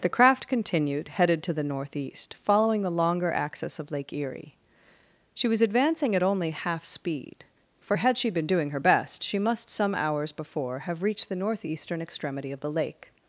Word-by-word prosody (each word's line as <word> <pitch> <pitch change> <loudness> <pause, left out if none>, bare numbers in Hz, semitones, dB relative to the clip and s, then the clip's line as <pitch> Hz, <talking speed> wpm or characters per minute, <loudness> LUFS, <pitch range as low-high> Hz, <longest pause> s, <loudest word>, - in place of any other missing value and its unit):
The 180 - +2
craft 255 +6 +6
continued 160 - 0
headed 170 -4 +3
to 175 -2 -1
the 155 -1 -2
northeast, 140 -1 -4
following 215 +1 +4
the 190 - -1
longer 170 +1 +1
axis 145 -1 -3
of 155 0 -9
Lake 145 -1 -5
Erie. 145 +1 -7 0.8
She 245 - +1
was 225 -1 +2
advancing 255 +2 +3
at 180 - +3
only 185 -3 +1
half 165 +1 -3
speed; 160 -6 -3 0.4
for, 205 - +1
had 255 0 +3
she 240 -3 +2
been 165 -4 -1
doing 165 -5 +1
her 140 - -3
best, 180 +6 +3
she 200 - -1
must 230 +2 -1
some 200 -1 +1
hours 150 -2 -1
before 150 -4 -6
have 170 +2 -6
reached 210 +1 -1
the 190 - -4
northeastern 175 -5 -3
extremity 140 -4 -6
of 140 0 -9
the 150 0 -4
lake. 160 0 -4
170 Hz, 185 wpm, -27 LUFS, 150-205 Hz, 0.8 s, craft